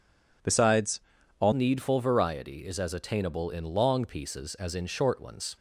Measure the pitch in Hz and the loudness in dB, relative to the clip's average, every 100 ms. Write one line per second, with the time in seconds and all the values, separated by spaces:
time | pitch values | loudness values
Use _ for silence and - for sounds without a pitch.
0 | _ _ _ _ - - 113 110 104 - | _ _ _ _ 0 4 6 6 2 -8
1 | _ _ _ _ 101 135 127 131 - 135 | _ _ _ _ 2 4 2 2 2 0
2 | 123 120 85 73 - 69 95 92 90 87 | 4 2 2 -2 -10 -12 -8 -4 -4 -4
3 | - 110 92 78 85 85 82 90 127 127 | -4 -2 0 -2 -4 -6 -4 2 2 2
4 | 117 78 69 - 71 - 90 90 87 - | -2 -8 -10 -10 -12 -8 -6 -4 -6 0
5 | 135 - - - - - | 0 0 -8 -12 -12 -10